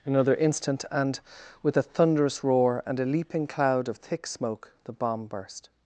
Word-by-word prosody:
Another 135 -1 +4
instant 150 -3 0
and 135 -2 0 0.4
with 145 -2 +1
a 140 - +6
thunderous 150 -3 +2
roar 125 -2 +3
and 135 -2 -4
a 130 - 0
leaping 155 +2 -2
cloud 130 -4 +1
of 115 -2 -5
thick 170 +9 -7
smoke 115 -4 -6
the 120 - -12
bomb 115 -1 -3
burst. 100 -3 -12
135 Hz, 175 wpm, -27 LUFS, 125-150 Hz, 0.4 s, a